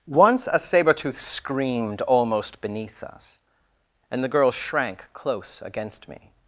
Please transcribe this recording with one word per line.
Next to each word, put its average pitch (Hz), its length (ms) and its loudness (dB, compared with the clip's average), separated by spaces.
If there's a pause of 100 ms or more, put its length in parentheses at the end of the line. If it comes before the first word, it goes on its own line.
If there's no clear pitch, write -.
Once 202 440 4
a 165 60 2
saber 156 360 4
tooth 143 280 -4
screamed 123 800 -2
almost 117 580 0
beneath 107 440 -8
us, - 340 -18 (720)
and 127 140 -2
the 131 60 -2
girl 139 240 4
shrank 123 600 -4
close - 480 -6
against 101 460 -10
me. - 240 -20 (160)